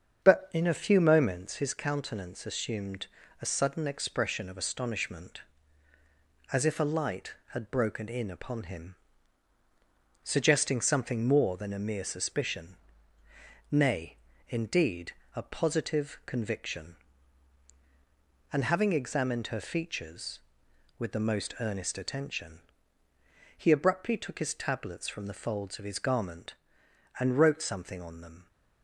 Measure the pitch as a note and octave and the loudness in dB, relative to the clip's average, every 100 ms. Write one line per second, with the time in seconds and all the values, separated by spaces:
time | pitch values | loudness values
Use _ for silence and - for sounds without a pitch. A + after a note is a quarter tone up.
0 | _ _ F#3+ - - E3 E3+ D#3+ - G3 | _ _ 8 8 2 0 2 0 4 6
1 | D#3+ D#3 A#2+ F2 F#2+ - C#3 - D3 C#3+ | 8 8 6 0 -8 -4 -4 -2 -2 -4
2 | - G#2+ F2+ - G#2 - - G#2+ G2 G2 | -4 -6 -8 -10 -8 -6 -4 -4 -4 -6
3 | - - - - - - C#3 E3 D3+ C#3+ | -12 -16 -20 -10 -4 0 0 0 -6 -4
4 | - - A2 - F#2+ F#2+ - - B2 G#2 | -4 -2 -2 -2 -6 -6 -6 -4 -4 -2
5 | - E2+ F2 - - _ _ _ _ _ | -6 -8 -14 -18 -20 _ _ _ _ _
6 | _ _ _ _ - C3+ D3+ D3 D3 D#3+ | _ _ _ _ -2 0 2 0 0 0
7 | C#3 F#2 - - _ B2+ A2 C3 A2 - | -2 -4 -10 -16 _ -8 -2 0 2 0
8 | G#2+ B2 G#2+ F2+ - A#2+ F2 F2 F2 F#2 | -6 -4 -4 -6 -8 -8 -6 -10 -10 -16
9 | _ _ _ _ _ _ _ _ _ _ | _ _ _ _ _ _ _ _ _ _
10 | _ _ - D3 C3 D3 - B2+ - C#3+ | _ _ -2 2 4 4 2 0 2 0
11 | - A#2+ A#2+ C#3+ G#2+ F#2 G2+ G2 G#2 G#2 | 0 0 4 4 4 0 -4 -4 -2 -4
12 | F2+ F#2 - - B2+ F#2 E2+ F#2 - - | -6 -6 -4 -2 -2 -6 -10 -20 -20 -20
13 | _ _ - - - - _ D3 C#3 F2+ | _ _ -20 -20 -20 -20 _ 4 4 2
14 | E2 - - - - A#2+ A2 F3 C#3 F2 | -6 -18 -20 -20 -6 -4 2 2 2 0
15 | F2 - _ - - - E3 D#3+ - D3+ | -12 -16 _ -10 -10 0 0 2 0 -2
16 | C#3+ - - B2+ G#2+ A2 - E2+ D#2+ E2+ | -2 -12 -6 -4 -2 -4 -6 -10 -12 -20
17 | _ _ _ _ _ _ _ _ _ _ | _ _ _ _ _ _ _ _ _ _
18 | _ _ _ _ _ C#3+ B2+ F3 G#3+ D#3+ | _ _ _ _ _ -2 2 2 2 2
19 | B2+ C#3+ B2+ A#2+ A2+ A2+ - E3+ - - | 0 0 0 0 -2 -6 -2 -4 -4 -8
20 | D#2+ E2+ - - _ _ _ _ _ _ | -10 -10 -12 -12 _ _ _ _ _ _
21 | A#2 A2 A2 G#2+ - - A2+ G2 G2 - | -4 0 2 0 -2 -4 -4 -2 -6 -6
22 | F#2 C3+ C#3 - E2 E2 _ _ _ _ | -6 -6 -6 -8 -10 -18 _ _ _ _
23 | _ _ _ _ - - E3 D3 F3+ F#3 | _ _ _ _ -20 0 6 6 6 2
24 | - A3+ - - D#3 - - C3 G2 F2 | -2 -2 -4 -6 -6 -4 -4 -2 -4 -8
25 | - - G2+ F#2+ - G#2 G2+ - G2+ G2+ | -8 -6 -8 -6 -4 -2 -4 -8 -8 -4
26 | C3 B2+ F#2+ E2+ - - _ _ _ _ | 0 0 0 -8 -14 -18 _ _ _ _
27 | _ - B2+ B2+ D#3+ D3 - G2 F2 F#2 | _ -2 2 6 6 6 -4 -6 -8 -10
28 | E2+ E2 E2 E2+ F2+ _ _ _ | -10 -12 -16 -18 -20 _ _ _